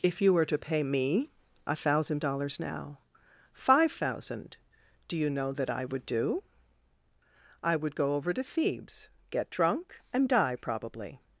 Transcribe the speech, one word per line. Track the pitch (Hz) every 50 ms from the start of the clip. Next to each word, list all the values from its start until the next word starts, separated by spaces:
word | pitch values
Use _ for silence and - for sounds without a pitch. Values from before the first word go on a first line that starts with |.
| -
If | 180 170 -
you | 196 196 180
were | 170 160
to | - 160
pay | 147 - - 160 151
me | 147 135 139 135 131 135 156 226 294 - _ _ _ _ _ _ _
a | - 151
thousand | - - 147 143 156 151 - 151 147
dollars | 156 143 139 139 143 143 - -
now, | 160 151 156 151 143 143 147 - _ _ _ _ _ _ - - _ _ _
five | - - - 262 302 330 302
thousand, | - - 160 131 117 107 - - 120 110 - - - _ _ _ _ _ _ _ _ _ _
do | - 175
you | 160 151 147
know | 139 139 135 135
that | 135 143 135 -
I | 120 123 131
would | 127 131 131 -
do? | - 131 113 120 156 254 381 _ _ _ _ _ _ _ _ _ _ _ _ _ _ _ _ _ _ _ _ - - - _
I | - 170 170
would | 151 151 151 143
go | - 147 143 143
over | 143 139 175 180
to | 254
Thebes, | 233 - - 330 320 196 123 113 - - - - - - _ - _ _
get | - 123 110 _
drunk | - - 170 165 208 320 370 - - - - _
and | - 262 277
die | 254 262 220 156 127 127
probably. | - - 131 113 110 117 113 - 113 104 82 71 - _ _ _ _